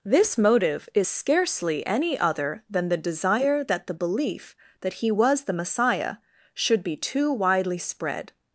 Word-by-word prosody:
This 405 - +4
motive 215 -7 +3
is 200 -3 +3
scarcely 230 - 0
any 275 - 0
other 155 +3 -1
than 180 -3 -1
the 175 - +2
desire 200 - +1
that 195 -9 -2
the 180 - -5
belief 175 - -4 0.3
that 185 0 -3
he 225 +2 -2
was 255 +6 +3
the 190 - -3
Messiah 235 +9 0 0.4
should 225 -6 +2
be 160 -5 -4
too 290 +2 -1
widely 185 -5 +1
spread. 170 - -6
195 Hz, 155 wpm, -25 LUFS, 175-260 Hz, 0.4 s, This